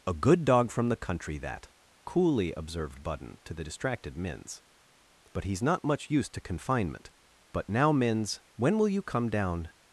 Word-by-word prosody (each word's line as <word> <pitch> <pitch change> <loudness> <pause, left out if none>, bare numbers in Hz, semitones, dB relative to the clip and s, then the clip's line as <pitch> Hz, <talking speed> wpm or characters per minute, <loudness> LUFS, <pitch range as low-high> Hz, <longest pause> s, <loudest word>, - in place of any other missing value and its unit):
A 95 - +1
good 150 - +5
dog 120 -4 +6
from 120 0 +1
the 115 - +2
country 85 -7 -6
that!" 70 - -9 0.4
coolly 145 - +2
observed 80 -4 -8
Budden - - -8
to - - -11
the - - -8
distracted - - -5
Minns," 90 0 -8 0.7
but - - -5
he's 95 +2 -3
not 155 +9 +2
much 145 -1 -1
used 145 -4 +1
to - - -7
confinement. 95 - -3 0.4
But - - -5
now, 140 +9 +5
Minns, 110 -7 +2 0.2
when 160 - +3
will 215 0 +5
you 200 0 0
come 120 -6 -1
down 90 -6 -2
115 Hz, 175 wpm, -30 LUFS, 85-145 Hz, 0.7 s, dog